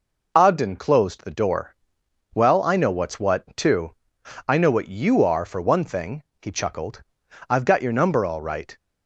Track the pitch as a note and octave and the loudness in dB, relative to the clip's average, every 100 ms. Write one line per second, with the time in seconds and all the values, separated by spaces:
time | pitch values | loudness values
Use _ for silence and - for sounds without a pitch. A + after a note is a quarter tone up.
0 | _ _ _ D#3+ F#3+ D#3+ G2+ F#2 - C#3 | _ _ _ 4 4 4 -4 -4 2 2
1 | F#2+ - - D#2 G2+ E2 - _ _ _ | 2 -4 -14 -4 -2 -2 -6 _ _ _
2 | _ _ _ G#2+ A#2 F3+ D#3+ F#3+ B2+ F2 | _ _ _ 2 4 4 2 0 0 -2
3 | F2 - G2+ F#2+ _ - E3 G2 E2 _ | -6 -4 -2 -2 _ -2 0 0 -2 _
4 | _ _ - - - D3 E3+ A2 - F#2+ | _ _ -20 -10 -2 2 2 0 -4 -4
5 | E3+ B3+ G2 E2 F2 F#2+ F2+ F3 E3 F#2 | 0 2 2 0 -4 -4 0 0 -2 -6
6 | E2+ D3 _ _ A2+ - F#2 - E2+ - | -8 -12 _ _ -10 -6 -6 -6 -12 -12
7 | - _ _ - - B2+ B2+ F#3+ B2 A#2 | -20 _ _ -20 -2 0 2 0 0 0
8 | F3+ C3+ F#2 D#2+ D#2 D2+ - - _ _ | 0 0 -2 -4 -6 -8 -10 -20 _ _